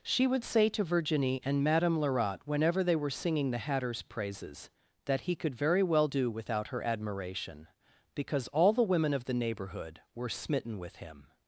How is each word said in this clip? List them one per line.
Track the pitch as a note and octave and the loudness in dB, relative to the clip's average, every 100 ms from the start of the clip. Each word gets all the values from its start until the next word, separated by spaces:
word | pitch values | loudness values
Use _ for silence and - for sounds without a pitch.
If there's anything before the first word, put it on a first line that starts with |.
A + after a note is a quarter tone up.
She | - - B3+ | -2 0 2
would | B3+ | 2
say | - A3+ G#3+ | 2 4 4
to | G#3+ | 2
Virginie | E3+ F3 D#3 D#3 C3 C3 | 0 0 2 2 2 0
and | C#3 C#3 | 0 2
Madame | D3 D#3+ E3+ D#3+ | 4 4 4 2
Lerat, | D3 C3 G#2 F#2+ | 2 2 0 -2
whenever | C#3+ D3 D#3+ E3+ | -4 2 2 2
they | F3 | 2
were | D#3+ D3 | 2 0
singing | - E3+ D#3 C3+ | -2 0 2 0
the | A#2+ | -2
hatter's | C#3+ C#3 B2+ A#2 | -2 -2 -2 -6
praises, | - - G2+ G2 E2 C#2+ - _ _ _ | -8 -4 -4 -4 -10 -12 -18 _ _ _
that | - C3+ | -2 -2
he | - | 0
could | E3+ D#3 | -2 -2
very | B2 D3 F#3 | 0 2 2
well | F#3 D#3 | 4 4
do | D3+ C#3 B2 | 4 2 0
without | A2 G#2+ A2 G#2+ | -2 -2 -2 -2
her | B2 | -4
admiration, | - A2 G#2+ G2 F#2 F#2+ - D2+ D#2 _ _ _ _ | -2 -2 -2 -4 -4 -6 -10 -12 -18 _ _ _ _
because | - C3+ C#3+ A#2+ | -8 -2 -4 -2
all | D3 F#3 | 4 4
the | A3+ | 4
women | G#3 F3 D#3 | 2 2 2
of | C#3 | 0
the | B2 | 0
neighborhood | B2 A#2 A2 F#2+ F#2+ E2 D#2+ _ | 0 0 -4 -6 -6 -10 -12 _
were | A#2 B2 | -8 -6
smitten | - - C#3+ A#2+ G#2 | -6 -4 -4 -2 -6
with | F2 - | -8 -10
him. | E2 D2+ C#2+ _ | -14 -14 -20 _